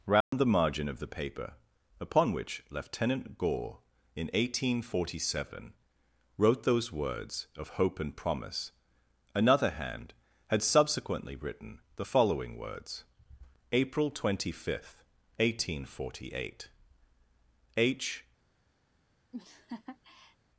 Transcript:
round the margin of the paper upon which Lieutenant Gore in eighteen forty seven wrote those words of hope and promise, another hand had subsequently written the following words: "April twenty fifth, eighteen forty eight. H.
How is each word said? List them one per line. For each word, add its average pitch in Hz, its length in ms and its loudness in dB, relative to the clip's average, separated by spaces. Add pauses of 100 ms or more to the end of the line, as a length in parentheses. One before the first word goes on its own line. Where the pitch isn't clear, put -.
round 104 340 4
the 135 60 4
margin 78 440 4
of 67 100 -8
the 76 80 -6
paper 69 460 -8 (460)
upon 131 340 2
which - 380 -6
Lieutenant 117 680 -4
Gore 60 420 -2 (360)
in 82 180 -4
eighteen 120 480 0
forty 87 460 -2
seven 64 480 -6 (640)
wrote 117 260 6
those 120 280 2
words 64 560 -6 (100)
of 76 120 -8
hope 92 300 2
and 76 160 -4
promise, - 560 -4 (640)
another 120 360 6
hand 60 420 -8 (340)
had 107 140 4
subsequently 98 720 2
written - 440 -8 (180)
the - 80 -4
following 67 560 2
words: 53 460 -10 (680)
"April 135 400 2
twenty 98 460 -2
fifth, - 460 -8 (360)
eighteen 110 480 0
forty - 380 -10
eight. 64 440 -10 (1080)
H. 131 520 0 (2250)